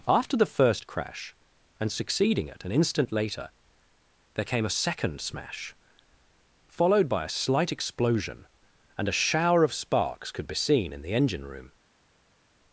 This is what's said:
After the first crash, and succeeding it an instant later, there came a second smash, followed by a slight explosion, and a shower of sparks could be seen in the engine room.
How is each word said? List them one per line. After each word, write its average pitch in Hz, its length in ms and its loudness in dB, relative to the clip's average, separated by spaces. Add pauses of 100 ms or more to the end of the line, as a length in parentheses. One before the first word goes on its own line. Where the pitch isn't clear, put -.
After 202 280 2
the 220 120 4
first - 400 4
crash, - 480 -8 (440)
and 110 120 -2
succeeding 147 560 0
it - 180 -16
an 90 60 -4
instant 139 400 2
later, 107 380 -4 (840)
there 110 120 -2
came 117 200 0
a - 140 -2
second 92 420 -2
smash, - 540 -12 (920)
followed 180 420 2
by 98 160 0
a - 140 -6
slight 135 340 0
explosion, 113 760 -2 (500)
and 101 100 -2
a 95 100 -2
shower 170 460 4
of 147 100 2
sparks - 580 -2
could 76 160 -8
be - 80 -8
seen 107 360 2
in 71 120 -12
the 82 100 -4
engine 104 320 0
room. 65 260 -14 (1000)